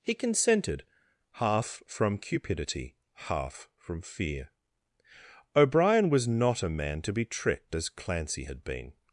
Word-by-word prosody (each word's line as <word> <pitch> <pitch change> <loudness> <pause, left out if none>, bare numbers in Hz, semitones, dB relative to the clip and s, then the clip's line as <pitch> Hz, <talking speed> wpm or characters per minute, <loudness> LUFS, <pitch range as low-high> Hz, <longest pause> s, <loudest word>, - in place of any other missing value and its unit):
He 230 - -1
consented, 220 - +3 0.5
half 105 +2 -1
from 105 -2 0
cupidity, 65 -9 -4 0.2
half - - -6
from 85 -2 -9
fear. 75 -8 -6 1.0
O'Brien 170 +9 +7
was 135 -5 +4
not 120 0 +2
a 95 - 0
man 75 -1 -4
to 105 - -3
be 115 +2 0
tricked 85 - -3
as 80 0 -2
Clancy 80 -4 -5
had - - -12
been. 65 0 -8
105 Hz, 130 wpm, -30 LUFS, -, 1.0 s, O'Brien